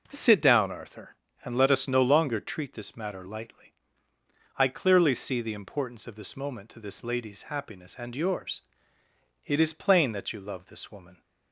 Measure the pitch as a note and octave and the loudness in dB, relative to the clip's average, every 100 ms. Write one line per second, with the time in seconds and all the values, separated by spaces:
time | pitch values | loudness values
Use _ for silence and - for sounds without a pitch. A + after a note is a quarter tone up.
0 | _ - - F#3+ C#3 A#2+ G2 F2 D#2+ - | _ 0 4 6 6 6 4 -4 -12 -16
1 | - _ _ _ B2 A#2+ C3+ C3+ - C3 | -18 _ _ _ -4 2 4 4 2 2
2 | B2+ D3+ D3+ A2 - - C#3+ - G2+ A#2 | 4 4 2 -4 -4 -8 -8 -8 -10 -8
3 | G#2+ F#2+ F#2 A2 A2+ _ - _ _ _ | -8 -8 -10 -10 -12 _ -20 _ _ _
4 | _ _ _ _ _ - C3+ - F#3 F#3 | _ _ _ _ _ 0 0 2 4 6
5 | E3 B2 - B2+ A2+ G#2 G2 - B2+ A#2+ | 6 2 0 -2 -2 -6 -6 -6 -6 -6
6 | - G#2 G2+ C3+ C#3 A#2+ G2 A#2 G#2 - | -12 -8 -10 -6 -8 -8 -12 -12 -8 -8
7 | A#2+ A#2+ A2+ G2+ - D3 - G2 F2+ - | -4 -4 -4 -10 -6 -8 -8 -14 -12 -10
8 | A#2+ A#2+ F3 D3+ - - _ _ _ _ | -8 -4 -2 -4 -6 -12 _ _ _ _
9 | _ _ _ _ - D3 D#3 - - F#3 | _ _ _ _ -4 0 0 0 4 4
10 | C3+ G#2+ - G#2 G2 F#2 - - - G#2 | 4 -2 -6 -8 -8 -10 -10 -12 -12 -14
11 | F2+ F2+ _ _ _ | -18 -20 _ _ _